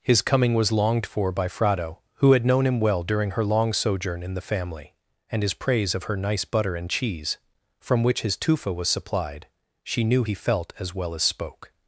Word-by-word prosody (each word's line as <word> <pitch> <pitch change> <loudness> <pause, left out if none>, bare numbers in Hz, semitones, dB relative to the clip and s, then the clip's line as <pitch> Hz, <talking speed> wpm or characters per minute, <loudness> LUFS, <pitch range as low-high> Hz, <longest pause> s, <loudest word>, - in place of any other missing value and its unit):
His 120 -4 +5
coming 125 -3 +3
was 110 -2 +3
longed 110 +2 +2
for 95 -3 -2
by 90 0 -2
Frado, 90 -4 -1 0.2
who 135 -1 +6
had 125 -3 +5
known 130 +1 +4
him 125 -2 +2
well 105 -5 +1
during 105 +2 -1
her 110 +2 -1
long 110 +2 +2
sojourn 95 -5 -1
in 95 +1 -7
the 95 0 -8
family; 90 -7 -5 0.3
and 110 -2 -2
his 100 -2 +1
praise 110 -8 0
of 95 - -5
her 105 - -3
nice 100 0 -1
butter 110 -6 -1
and 85 +1 -7
cheese, 90 - -2 0.4
from 125 -2 +1
which 125 +1 +2
his 105 -4 0
tufa 150 - 0
was 90 0 -1
supplied, 75 0 -2 0.4
she 120 - -1
knew 125 +3 +3
he 105 -3 -2
felt - - -2
as 90 0 -6
well 85 -3 -5
as 80 - +1
spoke. - - -2
105 Hz, 210 wpm, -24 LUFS, 90-115 Hz, 0.4 s, who